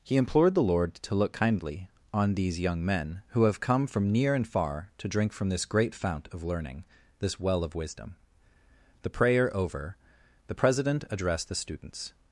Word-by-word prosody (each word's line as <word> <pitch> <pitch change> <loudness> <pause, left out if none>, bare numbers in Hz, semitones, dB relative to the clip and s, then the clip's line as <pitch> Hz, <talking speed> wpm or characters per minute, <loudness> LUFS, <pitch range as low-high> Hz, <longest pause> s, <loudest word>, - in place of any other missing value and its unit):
He 135 - +1
implored 155 +8 +5
the 180 - +5
Lord 85 -1 +1
to 105 - -5
look 105 0 +2
kindly 95 -5 -1 0.2
"on 100 -1 +2
these 90 -3 -1
young 85 -2 -1
men 90 -2 -2
who 115 -2 +3
have 105 -3 +3
come 130 +2 +2
from 105 -5 0
near 135 +5 +3
and 120 -5 0
far 80 -2 -3
to 105 - -6
drink 105 +1 0
from 100 -3 -3
this 90 -2 -1
great 110 +2 +2
fount 85 -5 -5
of 85 -2 -11
learning, 85 -3 -6 0.4
this 100 -1 -2
well 95 -2 0
of 85 +1 -7
wisdom." 85 +5 -9 0.9
The - - -5
prayer 125 0 +4
over, 90 -1 -4 0.5
the - - -6
president 140 +3 +2
addressed 90 -6 -2
the - - -6
students. - - -7
100 Hz, 185 wpm, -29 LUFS, 85-115 Hz, 0.9 s, implored